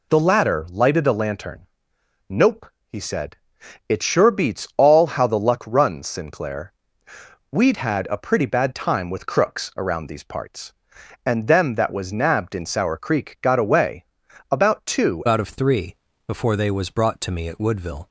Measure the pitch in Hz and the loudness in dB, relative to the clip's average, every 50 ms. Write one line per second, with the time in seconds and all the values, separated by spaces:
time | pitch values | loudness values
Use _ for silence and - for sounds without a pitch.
0 | _ _ 156 156 156 175 196 220 160 110 87 78 78 87 87 101 120 139 147 160 | _ _ 2 2 4 4 2 4 2 2 0 -2 -4 -8 0 2 2 4 4 2
1 | 147 139 110 104 110 107 104 - - 87 69 67 - _ _ _ _ _ _ _ | 2 2 0 0 -2 -2 -4 -6 -8 -14 -14 -14 -20 _ _ _ _ _ _ _
2 | _ _ _ _ _ _ 95 107 170 226 226 - - - _ _ _ _ - 104 | _ _ _ _ _ _ 2 4 4 4 4 0 -18 -20 _ _ _ _ -12 -12
3 | - - 104 82 73 73 - _ _ _ _ _ - - - - _ _ 110 101 | -8 -6 -6 -6 -6 -8 -12 _ _ _ _ _ -20 -20 -20 -20 _ _ -2 -2
4 | - - - 165 196 233 202 185 175 117 101 - - - _ - 135 147 151 156 | 0 0 4 4 4 4 4 2 -2 -2 -2 -6 -12 -6 _ 4 6 8 8 8
5 | 170 143 - - 127 113 110 104 101 117 120 - - 113 110 135 147 135 85 69 | 6 4 2 0 2 2 2 2 2 2 0 0 -4 0 2 2 2 2 0 -6
6 | - - - 95 80 76 - - 80 71 67 71 76 - _ _ _ _ _ _ | -10 -10 -10 -10 -10 -10 -10 -10 -8 -8 -8 -10 -10 -12 _ _ _ _ _ _
7 | _ - - - - - - _ _ _ - 165 240 269 233 - 120 117 104 98 | _ -20 -20 -20 -20 -20 -20 _ _ _ 0 2 2 2 2 0 -2 -2 -2 -2
8 | 90 - 104 - - - 226 202 147 110 - 120 131 139 - - - 180 143 104 | -2 -4 -6 -8 -2 -2 0 0 0 0 2 0 0 0 -4 -4 -4 -2 -2 -2
9 | 90 87 90 92 - - - 147 - - _ - - - _ - 95 92 85 82 | -2 -6 -6 -8 -8 -2 2 2 2 2 _ -12 -12 -10 _ -6 -4 -4 -4 -4
10 | 78 71 76 71 - _ - - 52 - _ - - - _ _ _ _ _ - | -6 -10 -12 -14 -14 _ -10 -10 -10 -10 _ -18 -18 -18 _ _ _ _ _ -20
11 | - - - _ _ 127 120 113 110 113 156 180 175 139 113 113 107 - - 98 | -20 -20 -20 _ _ -2 -2 0 2 4 4 4 4 2 0 -2 -2 -2 -2 -6
12 | 95 95 107 107 131 160 151 110 92 - - 90 85 - - 110 98 82 80 - | -6 -6 -4 -2 0 0 0 0 -2 -4 -8 -8 -8 -4 -4 -2 -2 -2 -4 -6
13 | - - 156 143 - - - _ - 131 127 123 110 101 139 170 127 71 58 85 | -4 -2 -2 -2 -2 -8 -18 _ 0 0 2 2 2 2 2 2 0 -2 -6 -12
14 | _ _ _ _ _ _ _ - _ _ 135 131 190 214 214 - _ - - - | _ _ _ _ _ _ _ -20 _ _ 0 2 2 0 0 -2 _ -6 -2 0
15 | 240 147 92 - - 120 113 107 104 - - - 135 135 135 104 80 - - _ | 0 0 0 0 0 0 0 0 -2 -6 -6 -2 0 0 0 0 -2 -8 -14 _
16 | _ _ _ _ _ - 104 - - 117 107 101 107 104 98 98 95 92 _ - | _ _ _ _ _ -10 -8 -2 0 0 0 0 0 0 0 -2 -4 -4 _ 0
17 | 110 113 - _ - - 92 85 82 82 82 - 107 110 113 95 85 85 78 73 | 0 0 0 _ -6 -6 -4 -4 -6 -8 -6 -4 -2 -2 -2 -2 -6 -8 -8 -10
18 | - _ | -12 _